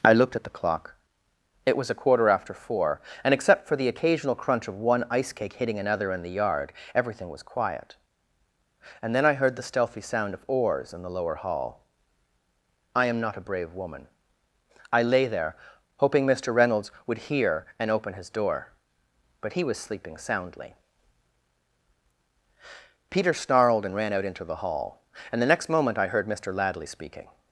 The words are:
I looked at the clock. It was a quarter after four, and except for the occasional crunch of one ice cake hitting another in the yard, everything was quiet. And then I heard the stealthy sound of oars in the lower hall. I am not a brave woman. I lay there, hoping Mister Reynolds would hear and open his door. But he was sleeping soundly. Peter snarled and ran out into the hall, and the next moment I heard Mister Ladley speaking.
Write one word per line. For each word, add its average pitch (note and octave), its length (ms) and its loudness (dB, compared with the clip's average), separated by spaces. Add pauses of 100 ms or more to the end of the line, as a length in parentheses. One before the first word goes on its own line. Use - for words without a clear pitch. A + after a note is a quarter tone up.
I A2+ 100 10
looked B2 220 4
at - 120 -4
the - 120 -12
clock. E2 380 -4 (680)
It C3 100 2
was B2 160 -4
a A2 40 0
quarter A#2 340 4
after F#2+ 240 2
four, E2+ 480 -2 (240)
and C3+ 100 6
except - 320 4
for D3+ 80 0
the C3 140 0
occasional C#3+ 460 0
crunch A#2+ 340 -2
of F#2+ 60 -10
one A#2 360 2
ice C3 220 -2
cake G2+ 220 -10
hitting A2+ 220 -4
another G2+ 360 -2
in F2+ 100 -6
the F2 80 -8
yard, F2+ 400 -2 (240)
everything A2+ 340 -2
was C#2+ 140 -14
quiet. - 520 -6 (1080)
And A2+ 100 -4
then C3+ 120 2
I D3+ 80 6
heard C3 240 2
the - 60 -12
stealthy A#2 380 -2
sound G#2 320 -4
of - 140 -12
oars G2+ 460 -2
in F2 100 -12
the F2+ 80 -10
lower E2+ 240 -4
hall. C#2+ 460 -6 (1120)
I B2 120 2
am A#2 120 -2
not A2 180 -4
a G2 140 -12
brave F2 220 -4
woman. F2 340 -12 (840)
I A#2 100 4
lay A#2+ 240 4
there, E2 300 -2 (400)
hoping C#3 280 4
Mister B2+ 280 2
Reynolds A#2 400 4 (120)
would A#2 240 -4
hear G#2 380 0 (100)
and A2 140 -2
open G#2+ 220 0
his F#2 160 -14
door. F#2+ 420 -2 (680)
But G#2+ 120 -6
he F3 120 -2
was A#2 120 -2
sleeping F2+ 400 -10
soundly. - 600 -6 (2250)
Peter F3+ 220 2
snarled A#2+ 520 4
and F#2 100 -6
ran G#2+ 180 0
out G2 120 0
into F#2 200 -8
the E2 180 -6
hall, D2 400 -6 (300)
and A#2 80 0
the B2+ 100 4
next - 180 2
moment C#3+ 300 2
I G2 80 2
heard G#2 220 -2
Mister G2+ 240 -6
Ladley F#2+ 340 -4
speaking. - 400 -14 (260)